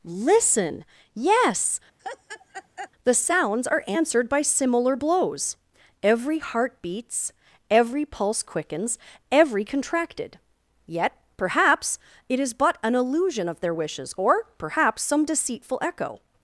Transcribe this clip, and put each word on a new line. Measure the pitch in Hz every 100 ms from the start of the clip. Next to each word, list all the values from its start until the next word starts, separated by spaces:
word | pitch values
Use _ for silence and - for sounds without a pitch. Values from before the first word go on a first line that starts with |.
Listen! | 170 180 247 440 - 226 170 - - _ _
yes! | 208 285 453 381 185 - - _ _ - - _ 427 _ - _ - 392 _
the | -
sounds | 233 - 359 247 220 247
are | 311 -
answered | 208 320 240 240
by | 285
similar | 294 - 262 240 247
blows! | 262 294 359 180 143 - - _ _ _ _
Every | 202 233 262 320
heart | - 233 247 _
beats, | 175 190 - - - _ _ _ _
every | 220 233 277
pulse | 302 - 202 220
quickens, | - 165 - 156 226 - - - _
every | 269 320 202
contracted; | 208 277 - 330 330 - - - _ _ _ _
yet, | - 165 185 _ _ -
perhaps, | 185 302 359 - - - _ - _
it | 254
is | 277
but | 220 294 -
an | 226
illusion | 247 254 302 381 226 170
of | 160
their | 175
wishes | 165 151 - 131 -
or, | 202 392 - _
perhaps, | 156 - 247 -
some | - 294
deceitful | 302 311 - 226 - -
echo. | 330 - 123 107 _ _